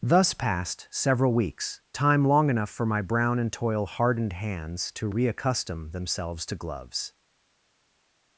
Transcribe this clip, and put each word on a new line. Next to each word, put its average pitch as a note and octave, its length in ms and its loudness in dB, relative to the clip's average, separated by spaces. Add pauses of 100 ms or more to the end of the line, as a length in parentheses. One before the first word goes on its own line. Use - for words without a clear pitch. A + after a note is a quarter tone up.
Thus F3 300 6
passed F2+ 560 -2
several C3 420 2
weeks; A2 500 -2 (120)
time C#3+ 320 4
long D3 240 6
enough A2 220 0
for A#2 160 -2
my G#2+ 160 0
brown A#2 340 2
and A#2 160 0
toil G#2+ 320 0
hardened A#2 480 0
hands F2 600 -6
to - 140 -4
reaccustom G#2 840 -2
themselves F2 560 -6
to G#2 80 -6
gloves. C#2 580 -10 (1200)